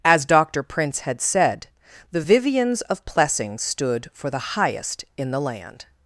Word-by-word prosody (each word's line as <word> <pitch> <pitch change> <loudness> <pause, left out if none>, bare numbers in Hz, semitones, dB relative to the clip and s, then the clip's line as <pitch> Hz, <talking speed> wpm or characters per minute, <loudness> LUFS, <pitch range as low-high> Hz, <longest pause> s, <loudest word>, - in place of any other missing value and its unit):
As 165 -3 +6
Doctor 155 -2 +4
Prince 150 0 -3
had 130 -4 -6
said, - - +2 0.4
"the 170 - -2
Vivians 245 - +3
of 190 - -5
Plessing 135 -10 +1
stood 120 -1 -3
for 145 - -7
the 135 -2 -5
highest - - -2
in 135 -2 -5
the 135 +1 -2
land." 115 -10 -8
145 Hz, 160 wpm, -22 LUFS, 130-165 Hz, 0.4 s, As